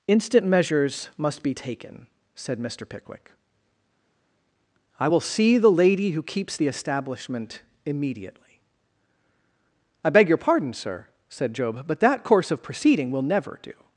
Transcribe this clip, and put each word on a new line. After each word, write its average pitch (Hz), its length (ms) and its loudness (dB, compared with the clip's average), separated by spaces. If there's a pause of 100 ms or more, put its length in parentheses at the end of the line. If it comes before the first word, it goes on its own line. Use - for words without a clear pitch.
'Instant 214 380 4
measures 165 680 0
must 151 280 -4
be 135 100 -2
taken,' - 560 -12 (280)
said 123 240 -8
Mister 117 260 -10
Pickwick. - 460 -18 (1700)
'I 131 100 -2
will 160 140 2
see 226 380 2
the 214 140 6
lady 185 400 2
who 151 100 -4
keeps - 340 -8
the 151 140 -2
establishment 131 920 -8 (240)
immediately.' 139 760 -8 (1400)
'I 160 80 2
beg 202 160 6
your 160 100 4
pardon, 185 360 0
Sir,' - 340 -10 (200)
said 120 280 -6
Job, 123 320 -4
'but 156 140 -2
that 262 220 2
course 190 280 2
of 147 100 -4
proceeding 147 500 0
will 135 120 -2
never 170 400 -4
do. - 100 -18 (220)